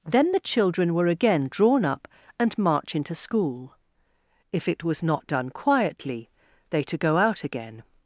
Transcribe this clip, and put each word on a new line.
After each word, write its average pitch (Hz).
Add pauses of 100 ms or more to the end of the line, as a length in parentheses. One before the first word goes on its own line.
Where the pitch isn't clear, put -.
Then 269
the 392
children 180
were 175
again 165
drawn 226
up 139 (320)
and 233
march 170
into 156
school. 135 (720)
If -
it 175
was 165
not 160
done 127
quietly, 156 (420)
they 151
to -
go 156
out 208
again. 113 (220)